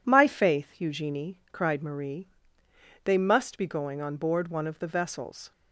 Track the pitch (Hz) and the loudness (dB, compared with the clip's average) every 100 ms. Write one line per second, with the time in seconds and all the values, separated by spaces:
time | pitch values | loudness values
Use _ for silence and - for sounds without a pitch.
0 | - 269 294 - 190 147 143 _ 170 143 | 6 6 6 4 4 4 -2 _ -6 -4
1 | 151 143 160 190 _ - 170 147 151 143 | -4 -4 -6 -10 _ -4 -2 -2 -4 -6
2 | 143 147 190 _ _ _ _ _ - _ | -8 -8 -12 _ _ _ _ _ -20 _
3 | - 190 190 240 - - 180 156 143 143 | 0 2 4 2 2 -6 -4 -4 -6 -6
4 | 147 147 160 170 170 165 156 156 170 175 | -6 -4 0 0 -2 -4 -6 -6 -4 -4
5 | 175 - 123 - - _ _ | -4 -6 -12 -12 -20 _ _